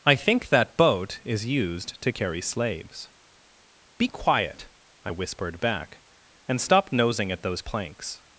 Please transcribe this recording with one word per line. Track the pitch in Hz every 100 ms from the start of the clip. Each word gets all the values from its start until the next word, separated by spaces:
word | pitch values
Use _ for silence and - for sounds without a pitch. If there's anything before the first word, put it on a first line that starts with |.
I | 143
think | 139 - 240 -
that | 131 113 -
boat | 165 98 95 -
is | - 110
used | 113 139 92 87 - -
to | 131
carry | - 95 82
slaves." | - 117 117 82 - - - _ _ _ _ _ _ _ _ _
"Be | 240
quiet," | - - 131 87 - - _ _ _
I | -
whispered | 87 90 - 87 82
back, | 117 95 76 - _ _ _ _ -
"and | 127
stop | - 190 -
nosing | 123 117 107 98
at | 90
those | 92 90
planks." | - 110 87 - - - _